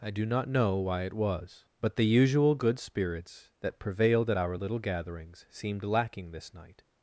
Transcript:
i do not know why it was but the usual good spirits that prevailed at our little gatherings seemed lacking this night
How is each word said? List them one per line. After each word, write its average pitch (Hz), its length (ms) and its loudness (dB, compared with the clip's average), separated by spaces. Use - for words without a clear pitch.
i 107 60 -6
do 104 160 -2
not 120 220 0
know 117 300 2
why 92 260 0
it 95 100 -6
was 98 520 -2
but 110 160 -2
the 117 100 2
usual 131 500 6
good 123 240 2
spirits - 720 -6
that - 160 -4
prevailed 113 540 2
at 101 60 2
our 90 200 0
little 98 240 -4
gatherings 85 680 -6
seemed 101 340 -6
lacking 104 480 -2
this 80 240 -14
night - 300 -20